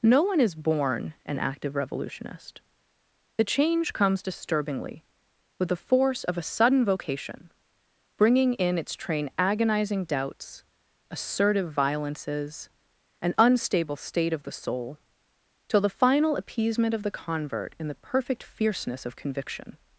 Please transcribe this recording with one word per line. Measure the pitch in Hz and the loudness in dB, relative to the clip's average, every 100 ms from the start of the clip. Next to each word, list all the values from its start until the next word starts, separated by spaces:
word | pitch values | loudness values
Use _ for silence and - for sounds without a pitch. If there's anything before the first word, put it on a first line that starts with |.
No | 220 254 | 8 6
one | 381 359 | 6 4
is | 226 | 2
born | 156 156 156 139 117 131 - - | 2 0 2 2 0 -4 -8 -8
an | 147 | -4
active | 135 131 143 | -4 -4 -4
revolutionist. | 143 139 127 - - - - - - _ _ _ _ _ _ _ - | -2 -4 -4 -6 -8 -12 -12 -18 -20 _ _ _ _ _ _ _ -2
The | |
change | 220 - 311 330 330 | 0 2 2 2 -2
comes | - 196 190 | 0 2 2
disturbingly, | - - - 156 147 131 - 165 _ _ _ _ _ _ | -4 -10 -2 -2 -2 -6 -6 -10 _ _ _ _ _ _
with | 175 | -2
the | |
force | 175 _ 254 269 262 | -2 _ 2 2 0
of | - 175 | -4 -4
a | - | -6
sudden | - 233 262 | 2 4 4
vocation, | 214 190 - 139 - - - _ _ _ _ _ _ _ | 2 0 -2 -6 -8 -14 -18 _ _ _ _ _ _ _
bringing | 220 254 262 | 4 6 2
in | 240 180 180 | 2 0 0
its | - | -4
train | - - 151 147 - | -10 -4 -2 -2 0
agonizing | 185 214 226 214 208 196 180 | 0 2 2 2 0 -2 -2
doubts, | 139 135 - - - _ _ _ _ _ | -2 -2 -8 -16 -18 _ _ _ _ _
assertive | - - - 202 202 175 | -12 -8 0 2 2 0
violences, | 147 139 151 147 147 - 147 147 - - _ _ _ _ _ | 0 0 0 -4 -6 -6 -4 -6 -10 -18 _ _ _ _ _
an | 175 - | -2 4
unstable | 240 254 - 180 156 147 | 6 6 2 0 0 -6
state | - 170 165 | -4 -2 0
of | 156 | -2
the | 143 | -6
soul, | - - 123 120 151 _ _ _ _ _ _ _ | -8 -4 -4 -6 -12 _ _ _ _ _ _ _
till | 208 | 2
the | 196 | 2
final | - 254 285 311 | 4 4 6 2
appeasement | 262 - - 226 220 226 | 0 -4 -2 0 2 0
of | 220 | 0
the | 208 | -4
convert | - - 160 147 110 95 - | -6 -4 -4 -2 -4 -6 -6
in | 151 | -8
the | |
perfect | 143 - 262 - 247 | -8 -2 -2 -2 -6
fierceness | - - 220 - - 120 | -6 -2 -2 -2 -6 -6
of | 120 | -8
conviction. | - 143 135 - - - - _ | -6 -6 -6 -8 -12 -14 -18 _